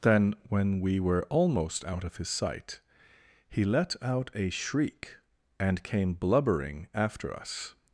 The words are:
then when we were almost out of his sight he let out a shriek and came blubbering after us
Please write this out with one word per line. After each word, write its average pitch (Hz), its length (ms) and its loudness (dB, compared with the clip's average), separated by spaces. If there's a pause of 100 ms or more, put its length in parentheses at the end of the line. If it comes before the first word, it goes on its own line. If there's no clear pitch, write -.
then 104 320 6 (160)
when 98 300 2
we 95 200 2
were 90 240 2
almost 151 640 0
out 90 180 -6
of 87 140 -8
his 85 120 -6
sight - 500 -6 (720)
he 107 140 0
let 135 380 0
out 127 320 -4
a 98 160 -2
shriek - 680 -4 (420)
and 95 240 0
came 95 300 0
blubbering 87 800 0
after 107 400 -4
us - 420 -12 (180)